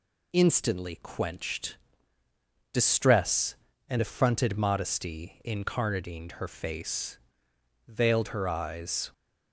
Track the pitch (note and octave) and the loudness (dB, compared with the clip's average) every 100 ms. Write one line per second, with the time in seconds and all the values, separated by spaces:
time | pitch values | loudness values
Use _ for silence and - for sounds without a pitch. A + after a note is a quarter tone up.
0 | _ _ _ F3 F3+ - - F2+ F2+ E2+ | _ _ _ 6 6 6 0 -2 -6 -8
1 | - - F2+ F2 - - - - _ _ | -10 -4 -4 -4 -8 -6 -8 -12 _ _
2 | _ _ _ _ _ _ _ B2+ - - | _ _ _ _ _ _ _ 0 2 4
3 | C3+ A2 F2+ - - - _ _ _ B2 | 6 6 4 -2 -2 -6 _ _ _ -2
4 | A2+ - B2 A#2 A#2+ G#2 G2+ G2 F#2 - | -2 2 2 4 0 0 0 0 -2 -4
5 | F2 D#2+ E2+ - - G#2+ G2+ - A2 G2 | -6 -8 -12 -12 -8 -6 -4 -2 -2 -2
6 | F2+ E2 E2+ - F2+ - E2 D#2+ - - | -4 -10 -10 -8 -10 -6 -6 -6 -6 -6
7 | - - _ _ _ _ _ _ - A2 | -8 -12 _ _ _ _ _ _ -14 2
8 | A#2 A2+ A2 G#2+ F#2 E2 D#2+ E2 E2+ - | 4 4 0 -2 -2 -2 -4 -6 -6 -6
9 | - _ _ _ _ | -6 _ _ _ _